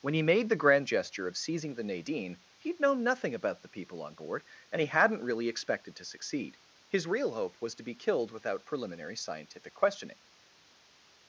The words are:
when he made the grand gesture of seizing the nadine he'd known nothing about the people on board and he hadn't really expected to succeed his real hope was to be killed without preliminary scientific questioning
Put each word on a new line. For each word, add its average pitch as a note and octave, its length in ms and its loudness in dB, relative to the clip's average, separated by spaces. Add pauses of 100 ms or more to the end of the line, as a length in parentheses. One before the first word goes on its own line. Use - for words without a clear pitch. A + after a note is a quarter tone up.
when C#3+ 140 0
he D#3+ 80 4
made G#3 260 6
the A3+ 60 4
grand C#3+ 320 6
gesture F#2+ 400 0
of F2+ 100 -4
seizing D#3 380 -4
the A#2 80 -6
nadine G2+ 560 -4 (180)
he'd E4+ 220 -6
known C#4 240 4
nothing A#3 320 0
about F#2+ 260 -2
the - 80 -18
people F2 320 -10
on D2+ 140 -10
board E2 280 -6 (280)
and E3+ 100 0
he D3 60 2
hadn't F3+ 360 4
really A#2 240 0
expected - 480 -4
to - 100 -16
succeed - 520 -6 (320)
his F3+ 180 0
real G3+ 280 0
hope G2 280 -4
was A#2 140 -4
to A#2+ 80 -16
be A#2 100 -6
killed A#2+ 380 0
without A2 340 -4
preliminary G2 520 -6
scientific - 560 -10
questioning - 460 0 (1080)